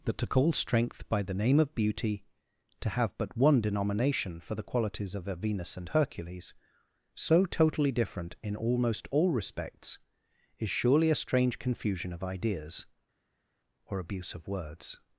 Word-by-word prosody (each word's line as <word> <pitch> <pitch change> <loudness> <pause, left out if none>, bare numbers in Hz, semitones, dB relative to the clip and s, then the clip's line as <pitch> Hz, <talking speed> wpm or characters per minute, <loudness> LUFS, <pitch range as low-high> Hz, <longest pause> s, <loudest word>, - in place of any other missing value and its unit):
That - - -2
to - - -1
call 145 +6 +3
strength 120 -3 +2
by 105 -3 +1
the 95 - -5
name 120 +10 +4
of 155 -1 +2
beauty, 105 -1 -1 0.5
to - - -2
have - - -1
but - - -5
one 135 0 +6
denomination 100 -2 0
for 110 - -7
the 110 - -6
qualities 105 -4 -2
of 100 -2 -7
a 95 - -3
Venus 95 -1 -2
and 90 -1 -9
Hercules, 90 - -1 0.6
so 170 +4 +5
totally 155 -5 +3
different 100 -8 -3
in 105 -2 -4
almost 115 0 +1
all 155 +6 +4
respects, 120 - -3 0.6
is 110 - -3
surely 150 +10 +4
a 155 - +4
strange 125 -3 +2
confusion 105 -8 -2
of 85 +2 -9
ideas, 95 -4 -3 1.0
or 100 - -4
abuse 90 0 -5
of 80 - -13
words. 85 -5 -6
105 Hz, 160 wpm, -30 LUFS, 95-130 Hz, 1.0 s, one